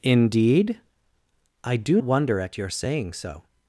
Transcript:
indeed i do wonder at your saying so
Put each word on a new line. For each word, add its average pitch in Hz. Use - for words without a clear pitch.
indeed 120
i 123
do 143
wonder 127
at 92
your 98
saying 127
so 80